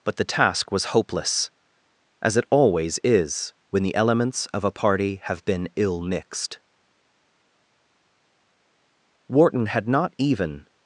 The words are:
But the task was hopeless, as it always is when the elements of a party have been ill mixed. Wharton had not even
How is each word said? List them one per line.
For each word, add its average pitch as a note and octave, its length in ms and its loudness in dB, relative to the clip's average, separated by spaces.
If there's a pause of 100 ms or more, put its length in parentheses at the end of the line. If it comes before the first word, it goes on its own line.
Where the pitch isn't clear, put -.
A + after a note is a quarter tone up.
But G#2+ 120 -4
the - 80 -2
task - 480 0
was - 240 -2
hopeless, - 560 -2 (680)
as G2+ 140 0
it A2 140 2
always F2 540 2
is F2+ 500 0 (160)
when G2 140 0
the F#2+ 120 -2
elements A#2 520 0
of G2 180 -4
a G2 80 0
party G2 520 0
have F2 200 -6
been F2+ 320 -2
ill F2+ 260 0
mixed. - 580 -8 (2750)
Wharton B2+ 420 4
had G#2+ 220 -2
not C#3+ 300 0
even F#2+ 480 -2 (180)